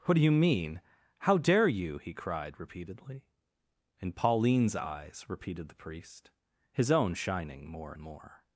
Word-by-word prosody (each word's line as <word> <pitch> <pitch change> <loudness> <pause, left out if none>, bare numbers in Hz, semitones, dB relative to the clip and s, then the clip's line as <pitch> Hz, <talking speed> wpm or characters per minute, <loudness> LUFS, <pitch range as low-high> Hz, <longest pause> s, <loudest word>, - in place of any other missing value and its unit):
"What 180 - +4
do 160 - +5
you 155 0 +6
mean? 135 - +2 0.4
How 195 +1 +4
dare 185 +7 +5
you?" 85 - -3
he - - -13
cried - - -8
repeatedly. 100 +10 -14 0.7
"In 90 -2 -7
Pauline's 115 +2 +2
eyes," - - -9
repeated 85 -4 -10
the - - -24
priest, 80 +1 -16 0.4
his 130 +1 0
own 155 - +3
shining 80 -6 -6
more 80 -2 -12
more. 75 -1 -18
95 Hz, 145 wpm, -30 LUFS, -, 0.7 s, you